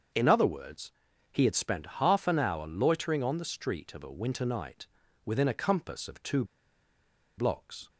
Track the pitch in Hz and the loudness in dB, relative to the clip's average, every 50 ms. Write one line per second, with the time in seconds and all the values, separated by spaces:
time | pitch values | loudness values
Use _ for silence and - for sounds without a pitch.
0 | _ _ _ 117 120 143 208 233 180 101 78 69 65 67 78 - - - _ _ | _ _ _ 4 6 6 6 6 6 2 0 -4 -10 -12 -12 -14 -16 -18 _ _
1 | _ _ _ _ _ _ _ - 135 110 - - - - 101 85 76 - - - | _ _ _ _ _ _ _ 4 4 4 4 0 -2 -2 -4 -4 -4 -10 -4 2
2 | 135 165 202 196 - 180 170 151 127 101 85 78 78 78 80 92 123 156 165 165 | 4 4 4 4 2 0 2 2 2 0 0 -2 -4 -6 -2 2 4 4 4 2
3 | - - 156 147 123 123 147 170 170 - - - - 131 98 78 - - - 78 | 0 -2 -2 0 0 -2 -2 -4 -6 -8 -10 -6 -4 -4 -4 -4 -8 -12 -14 -12
4 | 71 67 69 76 110 127 127 - 127 123 123 107 78 64 - _ - _ _ _ | -12 -12 -8 -4 -4 -4 -2 -2 -2 -2 -2 -4 -6 -8 -12 _ -20 _ _ _
5 | _ _ _ _ _ - 110 120 143 139 113 - - - 196 170 - - 67 - | _ _ _ _ _ -2 0 2 2 2 0 -2 0 0 0 0 -2 -8 -10 -10
6 | - - 67 - - - - 139 117 - _ _ _ _ _ _ _ _ _ _ | -10 -12 -12 -12 -6 -2 0 0 0 -2 _ _ _ _ _ _ _ _ _ _
7 | _ _ _ _ _ _ _ - 117 117 80 - _ - - - - _ _ | _ _ _ _ _ _ _ -2 -2 -2 -2 -2 _ -18 -16 -16 -16 _ _